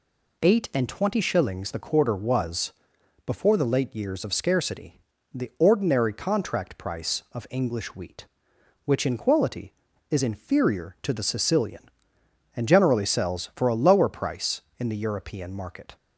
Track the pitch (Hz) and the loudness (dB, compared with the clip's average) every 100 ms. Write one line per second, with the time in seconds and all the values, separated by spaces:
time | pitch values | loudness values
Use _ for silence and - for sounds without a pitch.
0 | _ _ _ _ 170 226 - 139 127 - | _ _ _ _ 4 4 0 -4 -4 0
1 | 202 220 - 180 120 92 98 110 - 156 | 0 0 2 2 2 -2 -6 -8 0 2
2 | 120 98 110 123 85 82 - _ _ _ | 2 0 0 0 0 -6 -8 _ _ _
3 | _ _ - 107 196 214 127 127 131 110 | _ _ -8 0 0 2 2 0 -2 -6
4 | 101 95 104 - - 180 - 98 82 _ | -6 -6 -6 -4 0 0 -2 -8 -12 _
5 | _ _ _ 131 123 _ 175 214 196 131 | _ _ _ -10 -10 _ 4 4 2 2
6 | 113 101 - 208 - 107 - - 95 85 | 2 -2 -2 -2 -2 -6 -6 -10 -8 -6
7 | 82 - _ 123 - 131 127 117 - - | -6 -8 _ -12 -8 -4 -4 -4 -8 -12
8 | 87 - - _ _ _ _ _ - 139 | -14 -14 -20 _ _ _ _ _ -2 0
9 | 135 120 - 311 190 - 92 _ _ _ | 0 0 2 2 2 -4 -14 _ _ _
10 | _ 147 123 101 - 190 208 98 85 - | _ -2 0 -4 -2 2 2 0 -6 -8
11 | - 113 104 120 - 160 104 - - _ | -6 -4 -4 -4 0 0 0 -8 -20 _
12 | _ _ _ _ _ - 117 180 180 117 | _ _ _ _ _ -6 6 6 8 4
13 | 101 - 90 90 - - 127 113 147 196 | 2 0 -2 -4 -10 -2 0 4 4 6
14 | 120 - 87 80 - - _ _ 123 107 | 4 0 -6 -6 -8 -8 _ _ -4 -2
15 | 110 101 - 101 90 95 90 - - - | -4 -4 -8 -10 -8 -8 -10 -12 -20 -20
16 | _ | _